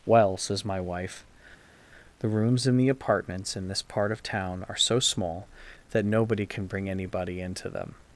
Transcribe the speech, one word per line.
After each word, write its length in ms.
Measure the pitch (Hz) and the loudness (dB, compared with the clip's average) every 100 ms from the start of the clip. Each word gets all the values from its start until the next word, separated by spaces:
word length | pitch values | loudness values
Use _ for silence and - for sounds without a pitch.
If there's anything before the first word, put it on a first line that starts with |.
"Well," 340 | - 113 101 92 | 6 6 6 2
says 260 | - 98 | -4 -4
my 140 | 104 95 | -2 -4
wife, 480 | 90 87 92 - - - - - - - - - - _ | -4 -4 -6 -10 -20 -20 -20 -20 -20 -20 -20 -20 -20 _
"the 80 | 110 | 0
rooms 360 | 107 113 127 | 2 2 4
in 120 | 127 127 | 4 4
the 120 | 131 | 4
apartments 680 | 131 - 101 90 92 104 101 | 2 2 0 0 -8 -6 -6
in 100 | 92 | -6
this 160 | 95 | -6
part 300 | - - 104 | -4 -2 0
of 100 | 110 | -2
town 440 | - 104 92 92 - | -4 -4 -4 -6 -8
are 80 | - | -2
so 220 | - 120 | 2 2
small 500 | - - 90 85 - - - - - | 2 0 -4 -6 -12 -18 -20 -20 -2
that 120 | 110 | 0
nobody 400 | 104 110 113 107 | 4 2 4 0
can 220 | 101 - 95 | 0 -4 -4
bring 240 | 98 98 | -4 -4
anybody 500 | 95 92 92 90 90 | -4 -4 -4 -4 -6
into 280 | 92 92 - | -6 -8 -8
them." 260 | 50 50 - - | -8 -10 -14 -20